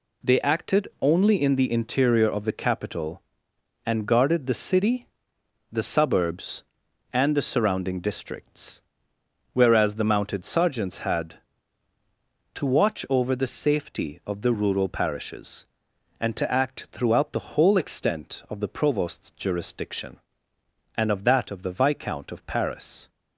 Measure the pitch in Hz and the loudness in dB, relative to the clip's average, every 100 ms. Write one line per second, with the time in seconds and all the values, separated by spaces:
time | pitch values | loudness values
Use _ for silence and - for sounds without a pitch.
0 | _ _ 120 131 139 160 - 196 190 _ | _ _ 2 2 2 -2 0 -2 -2 _
1 | 139 170 208 208 139 135 131 117 113 - | 2 4 4 4 2 2 2 0 -2 2
2 | 127 117 110 92 104 - 123 117 - 87 | 4 4 4 2 -4 0 0 0 -4 -4
3 | 78 90 _ _ _ _ _ _ - 113 | -6 -8 _ _ _ _ _ _ -2 -2
4 | 107 120 139 165 131 123 - 185 208 247 | 2 4 4 0 -2 -2 0 2 2 -2
5 | _ _ _ _ _ _ _ 113 - - | _ _ _ _ _ _ _ -4 0 0
6 | 151 101 85 90 - - _ _ _ _ | 2 2 0 -4 -10 -14 _ _ _ _
7 | _ 123 143 143 - 120 107 95 92 92 | _ 0 2 0 0 0 2 0 -2 -2
8 | 95 - - - _ - - - _ _ | -4 -6 -10 -12 _ -14 -14 -14 _ _
9 | _ _ _ _ _ 127 120 113 107 107 | _ _ _ _ _ 4 6 6 4 2
10 | 107 104 101 98 - 165 175 123 95 - | 0 2 0 -4 -2 0 0 0 -6 -4
11 | 101 87 80 - _ _ _ _ _ _ | -2 -2 -4 -14 _ _ _ _ _ _
12 | _ _ _ _ _ - 139 135 208 - | _ _ _ _ _ -4 2 4 2 0
13 | - 131 123 127 131 - 151 147 - - | 0 0 2 0 -2 0 0 0 -2 -6
14 | 78 76 - 104 123 110 104 98 95 - | -6 -6 -8 -2 0 2 2 2 0 0
15 | 87 71 - 60 - - - _ _ _ | -2 -2 -8 -10 -12 -12 -14 _ _ _
16 | _ _ 113 110 147 127 131 - - - | _ _ -4 -2 -2 0 -2 -6 -16 -2
17 | 120 117 - 113 - - 175 202 - - | 2 2 0 -6 -4 2 4 4 -2 -4
18 | 107 80 - - - 101 101 - 147 113 | -2 -4 -8 -14 -10 -6 -6 -2 0 0
19 | 87 - - _ 98 87 82 - 87 - | -2 -6 -16 _ -2 -2 -4 -8 -8 -8
20 | 67 - _ _ _ _ _ _ _ - | -10 -16 _ _ _ _ _ _ _ -4
21 | 110 98 104 131 - 95 92 90 135 143 | 0 0 2 2 0 -6 -6 0 0 0
22 | - 73 - 85 - 117 87 62 - - | -6 -6 -8 -14 -6 -2 -2 -4 -10 -12
23 | - _ _ | -16 _ _